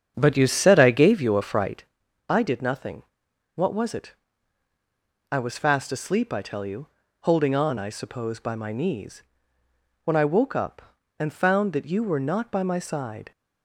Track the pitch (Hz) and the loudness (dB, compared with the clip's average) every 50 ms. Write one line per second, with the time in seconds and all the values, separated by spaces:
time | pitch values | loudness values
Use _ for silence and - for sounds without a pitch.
0 | _ _ _ 123 131 147 131 135 131 123 - - - 180 202 165 131 123 117 131 | _ _ _ 2 2 4 6 4 2 2 2 4 6 6 8 10 8 6 8 8
1 | 147 196 233 190 135 113 101 101 98 - - 110 98 95 - - - _ _ _ | 6 6 6 4 2 2 2 0 0 0 -2 -2 -2 -2 -6 -12 -18 _ _ _
2 | _ _ _ _ _ - 156 220 240 170 123 120 127 123 135 - - 101 80 - | _ _ _ _ _ -2 -2 0 0 -2 -4 -2 -2 -4 -4 -4 -8 -12 -12 -12
3 | - _ _ _ _ _ _ _ _ _ _ - 175 - - 208 233 220 - 113 | -18 _ _ _ _ _ _ _ _ _ _ -4 -4 -4 -2 -4 -6 -6 -8 -10
4 | - - _ _ _ _ _ _ _ _ _ _ _ _ _ _ _ _ _ _ | -12 -14 _ _ _ _ _ _ _ _ _ _ _ _ _ _ _ _ _ _
5 | _ _ _ _ _ _ 139 139 117 123 - - - 151 143 135 - - 139 - | _ _ _ _ _ _ -6 -4 -4 -6 -8 -2 0 0 0 0 -2 -8 -10 -10
6 | - - 185 220 240 - - 104 98 - - 104 101 101 98 117 147 _ _ _ | -4 -4 -2 -2 -2 -4 -6 -8 -8 -8 -10 -8 -8 -8 -10 -10 -12 _ _ _
7 | _ _ _ _ - 170 170 160 147 139 135 139 151 156 131 110 98 104 - - | _ _ _ _ 0 0 2 2 2 0 0 0 0 -2 -2 -4 -8 -10 -10 -10
8 | - - - 127 117 113 113 - _ 117 113 110 110 107 107 120 160 196 151 104 | -12 -12 -10 -8 -6 -8 -8 -6 _ -8 -6 -6 -8 -8 -6 -4 -4 -4 -4 -6
9 | 95 - - - _ _ _ _ _ _ _ _ _ _ _ _ _ _ _ _ | -10 -14 -18 -20 _ _ _ _ _ _ _ _ _ _ _ _ _ _ _ _
10 | _ - 160 156 151 147 156 208 269 269 - 135 98 - _ - - _ _ _ | _ 0 2 2 2 2 2 0 0 0 -2 -4 -4 -4 _ -18 -20 _ _ _
11 | _ _ _ _ 151 156 - - - 185 190 196 208 202 151 143 - 147 175 214 | _ _ _ _ -6 -6 -4 0 0 2 2 2 0 0 -2 -4 -4 -2 -4 -4
12 | 233 208 165 139 135 143 175 214 233 _ - 190 185 185 180 180 175 - - 147 | -2 -2 -2 -2 -2 -2 -4 -4 -4 _ -4 -4 -2 -2 -4 -4 -6 -6 -8 -8
13 | 131 113 107 107 101 - _ _ _ _ _ _ | -8 -8 -12 -14 -16 -18 _ _ _ _ _ _